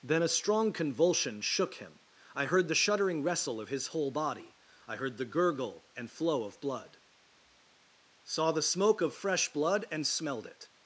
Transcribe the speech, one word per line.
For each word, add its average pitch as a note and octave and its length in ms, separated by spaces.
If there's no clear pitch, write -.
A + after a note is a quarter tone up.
Then D#3 200
a E3 40
strong G#3+ 460
convulsion C#3+ 680
shook - 340
him. - 240
I C#3 120
heard F3 220
the D3+ 80
shuddering G3 460
wrestle C#3+ 400
of G#2 80
his C3+ 180
whole D3 240
body. C#3 440
I A2 80
heard B2 220
the B2+ 80
gurgle C3 600
and A#2 140
flow D#3 340
of G2+ 160
blood. B2+ 380
Saw D#3+ 280
the D#3 100
smoke G3+ 400
of E3 120
fresh - 400
blood F3 380
and D#3 160
smelled C3+ 400
it! - 220